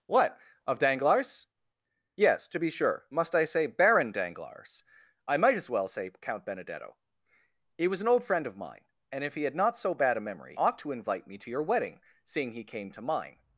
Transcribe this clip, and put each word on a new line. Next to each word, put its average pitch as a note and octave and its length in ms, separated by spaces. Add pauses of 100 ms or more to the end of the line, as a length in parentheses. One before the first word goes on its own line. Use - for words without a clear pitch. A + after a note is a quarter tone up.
"What? - 320 (280)
of B2+ 140
Danglars?" C#3+ 680 (680)
"Yes, F#3 340
to F3 100
be E3 100
sure; C#3 400
must E3 260
I D#3+ 100
say D#3+ 220
Baron F3 440
Danglars? F2 720 (440)
I C#3+ 100
might A#3 180
as F#3 140
well G2+ 180
say F#2+ 220
Count G#2 360
Benedetto. E2 520 (800)
He E3+ 100
was F#3 140
an G#3+ 60
old B3 180
friend E3 220
of G2 100
mine D2 280 (260)
and C3+ 120
if D3 120
he D3+ 80
had C3+ 120
not G#3 220
so F3+ 180
bad B2+ 220
a G#2+ 40
memory D#2+ 340
ought G3 240
to D3 140
invite G#2 340
me G2 120
to A#2 120
your C#3 120
wedding, D#3 380 (240)
seeing C3 280
he A2+ 120
came G2+ 280
to G#2+ 80
mine. A#2+ 380 (180)